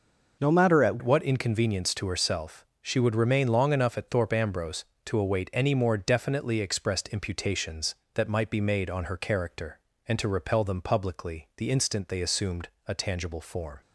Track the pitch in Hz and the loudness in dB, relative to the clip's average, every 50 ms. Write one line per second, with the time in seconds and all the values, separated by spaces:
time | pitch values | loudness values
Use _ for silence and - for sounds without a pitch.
0 | _ _ _ _ _ _ _ _ 143 147 160 180 180 185 165 151 123 104 101 120 | _ _ _ _ _ _ _ _ 2 4 6 6 6 6 6 6 6 4 2 0
1 | 123 120 135 160 - 139 131 120 - 120 110 110 117 113 104 92 90 - - - | 2 2 2 4 4 2 0 0 0 0 2 2 2 2 0 0 -2 -2 -4 -2
2 | - 95 90 - - - 98 82 80 82 - - _ _ _ _ _ - - 131 | -4 -4 -2 -2 -2 -2 -2 -4 -6 -10 -14 -20 _ _ _ _ _ -2 0 2
3 | 120 120 110 113 117 120 131 139 135 120 113 117 135 147 147 135 127 117 - - | 2 4 4 2 2 4 4 2 2 4 4 4 4 4 2 2 2 0 0 -4
4 | - _ - 123 110 - 113 113 113 107 92 90 82 80 82 - - _ _ _ | -6 _ 0 0 2 2 2 0 0 0 -2 -4 -6 -6 -8 -10 -12 _ _ _
5 | _ - - 110 101 95 98 92 92 - - 123 127 143 139 131 123 117 110 104 | _ -2 0 0 0 2 0 -2 -2 -2 -2 0 2 2 2 2 2 2 0 0
6 | 92 - 123 117 - 143 139 143 147 120 113 110 101 92 - - _ 107 98 - | 2 2 2 2 2 -2 -4 -2 -2 -2 -2 -2 -2 -2 -4 -2 _ -2 -2 -2
7 | - - - 104 - - 95 - - 101 95 - - - 80 80 78 - - _ | -4 -6 -6 -6 -4 -4 -6 -4 -2 -2 -2 -2 -4 -8 -8 -6 -6 -8 -8 _
8 | _ _ _ - 110 110 107 110 110 - - 107 104 104 104 101 92 82 87 92 | _ _ _ -2 -2 0 0 -2 0 0 -2 -2 0 0 0 0 0 -2 -4 -6
9 | 87 - 92 - - - 110 95 87 82 _ - 85 76 - _ _ _ _ _ | -4 -6 -6 -8 -2 -2 0 0 -2 -4 _ -10 -12 -12 -12 _ _ _ _ _
10 | _ - 113 110 - 107 98 90 - - 117 110 107 101 95 90 - - 120 107 | _ -4 -2 -2 0 -2 -2 -2 0 0 0 2 2 0 -4 -4 -2 0 -2 0
11 | 95 95 87 - - 87 82 80 - _ _ - 113 120 131 135 - - - 104 | 0 -4 -8 -6 -10 -10 -10 -10 -14 _ _ -8 -4 0 0 0 0 0 -2 -4
12 | 92 - 95 92 87 85 - - 104 95 87 87 85 - _ _ _ - 98 - | -4 -4 -4 -2 -2 -2 -2 -2 -2 -2 -4 -6 -8 -10 _ _ _ -8 -6 -4
13 | - 104 92 90 85 82 82 80 - - - 90 82 76 69 69 _ _ | -4 -4 -4 -4 -6 -6 -8 -10 -12 -8 -8 -8 -8 -8 -12 -16 _ _